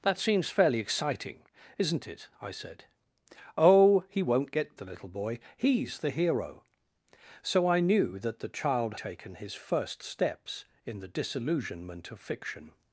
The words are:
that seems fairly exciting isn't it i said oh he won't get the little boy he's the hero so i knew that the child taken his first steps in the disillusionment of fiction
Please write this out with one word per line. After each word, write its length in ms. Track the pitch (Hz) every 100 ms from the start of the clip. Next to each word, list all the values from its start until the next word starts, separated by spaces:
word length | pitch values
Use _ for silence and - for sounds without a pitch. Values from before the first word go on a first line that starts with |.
that 140 | 202 180
seems 320 | - 202 -
fairly 300 | - 170 117
exciting 640 | 104 - 147 131 - - _ _ - -
isn't 300 | 170 165 -
it 200 | - - _
i 100 | 104
said 340 | 92 90 85 - _ _ _ _ - - -
oh 480 | 165 196 196 196 -
he 140 | 196
won't 280 | 156 123 139
get 240 | 151 147 -
the 80 |
little 240 | 92 92 95
boy 300 | 92 107 117 - -
he's 420 | 269 247 127 -
the 120 | 151
hero 520 | 120 170 127 78 - _ _ _ _ _ - - -
so 260 | - 190 175
i 120 | 175
knew 400 | 175 214 113 95
that 200 | 113 -
the 100 | 113
child 460 | - 147 127 113
taken 420 | 107 107 90 101 92
his 180 | 101
first 480 | - - 160 98 -
steps 640 | - - 160 82 - - - _ -
in 140 | 107
the 80 | 95
disillusionment 1040 | 156 - 135 120 165 104 87 90 87 -
of 80 | 110
fiction 520 | - 147 - - 76 _ _